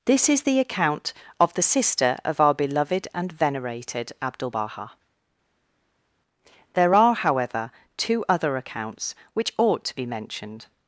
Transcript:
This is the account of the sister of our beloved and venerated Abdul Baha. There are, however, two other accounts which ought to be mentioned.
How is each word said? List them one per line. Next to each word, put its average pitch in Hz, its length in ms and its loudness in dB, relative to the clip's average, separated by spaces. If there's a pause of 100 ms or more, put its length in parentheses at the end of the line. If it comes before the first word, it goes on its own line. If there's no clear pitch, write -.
This 262 240 4
is 285 140 2
the 262 160 2
account 170 540 -2 (260)
of 170 140 4
the 180 100 -2
sister - 640 2
of - 140 -4
our 147 160 6
beloved 147 580 -2
and 180 200 -6
venerated 123 800 -4 (100)
Abdul 127 280 -6
Baha. 107 420 -6 (1800)
There 180 240 4
are, 226 200 6
however, 123 560 -2 (260)
two 226 320 -2
other 160 260 0
accounts 110 580 -8 (200)
which - 260 -2
ought 220 260 2
to - 100 -8
be 127 120 -6
mentioned. 110 600 -10 (220)